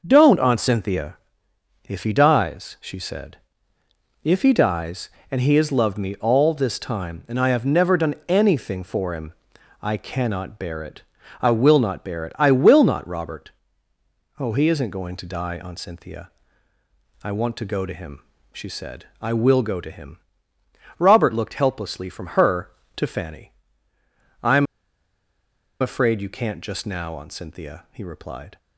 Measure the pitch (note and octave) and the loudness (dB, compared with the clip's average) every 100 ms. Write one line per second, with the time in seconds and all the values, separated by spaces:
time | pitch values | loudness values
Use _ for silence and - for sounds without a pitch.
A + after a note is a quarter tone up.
0 | E3+ C#4 D#4 G#3 C3 A#2 - A#2 G2+ F2+ | 6 8 8 8 4 2 2 0 0 -4
1 | D2+ - _ _ _ _ _ _ - G2+ | -4 -12 _ _ _ _ _ _ -10 -6
2 | A2 G#2+ D3 C#3 E2+ D2 - - - F#2+ | -2 4 6 6 2 -6 -18 -18 -14 -12
3 | - D2+ C#2 - _ _ _ _ _ _ | -10 -10 -12 -18 _ _ _ _ _ _
4 | _ _ D#3 F#3 C4+ A#3 A2 E2+ E2 F2+ | _ _ -2 2 4 4 2 2 -6 -8
5 | - _ _ C3 C3 D3 D3+ C3+ A2 G2+ | -14 _ _ -2 4 4 4 2 0 -2
6 | F#2+ G2+ A2 C3 D3+ D3 B2+ - - G#2+ | -6 -4 2 2 2 0 -4 -4 -6 -6
7 | F2+ E2+ - A#2+ B2+ B2 B2 D#3+ F3+ F3 | -6 -10 -8 -2 0 0 0 2 2 2
8 | D#3 - - F#3 G#3+ D3 - F#2 F#2 G#2+ | 0 -4 -2 2 4 2 -2 -8 -4 -4
9 | F#2 E2 D#2+ - _ - _ _ G#2+ G#2+ | -4 -6 -10 -16 _ -20 _ _ -6 -6
10 | - C3 B2 F#2+ F#2 - F2+ D#2+ D#2 - | -4 -2 -2 -2 -6 -8 -8 -8 -10 -14
11 | _ _ - - A#2+ A2+ C3+ D3+ G#2+ E2+ | _ _ -20 -2 0 4 6 6 4 -4
12 | F#2 E2+ D#2+ - D3 C3 E3+ D4+ G#3 F2 | -8 -8 -8 0 4 6 8 8 6 2
13 | - E2+ E2 D#2+ - _ _ _ _ _ | -4 -8 -6 -10 -14 _ _ _ _ _
14 | _ _ _ - B2+ A2 D#3 D#3 A#2 F#2+ | _ _ _ -8 -4 0 2 2 -2 -4
15 | F2 F2+ F2 F2+ F2 E2+ F2+ F2 - E2+ | -8 -8 -8 -6 -6 -8 -10 -12 -12 -14
16 | - E2 F2 _ _ _ _ _ _ _ | -14 -14 -16 _ _ _ _ _ _ _
17 | _ _ G#2 G#2 A#2+ A#2+ G2+ G2+ F#2 D#2 | _ _ -8 -4 -4 -4 -6 -4 -4 -8
18 | D#2 C#2+ _ _ _ - G2 - C#2+ B1 | -12 -14 _ _ _ -14 -12 -12 -12 -14
19 | - _ A2+ A#2 B2 C3 G#2+ F#2 D#2+ D#2+ | -20 _ -4 2 4 4 0 -6 -8 -14
20 | C#2+ D#2+ _ _ _ _ _ _ - - | -16 -18 _ _ _ _ _ _ -20 2
21 | F3+ G#3+ D3 A2+ G#2+ - C3+ B2+ G2 - | 6 6 4 0 -4 0 -2 -2 -10 -8
22 | F#2 - F2+ - C#3 F2+ - _ _ - | -10 -10 -4 2 2 2 -8 _ _ -6
23 | - - E2 D2+ - _ _ _ _ _ | -4 -4 -8 -14 -20 _ _ _ _ _
24 | _ _ _ _ A#2 C#3 C#3+ _ _ _ | _ _ _ _ 0 2 0 _ _ _
25 | _ _ _ _ _ _ _ _ B2+ - | _ _ _ _ _ _ _ _ -6 0
26 | A#2+ A2 G2 - A2+ E2 - F#2+ G#2 F2+ | 0 0 -6 -6 -6 -6 -8 -8 -8 -8
27 | E2+ D#2 D2 - E2 E2 D2+ D2 _ - | -8 -10 -12 -14 -14 -12 -14 -14 _ -14
28 | F#2 D#2 - B1+ E2 - _ | -12 -12 -12 -12 -14 -20 _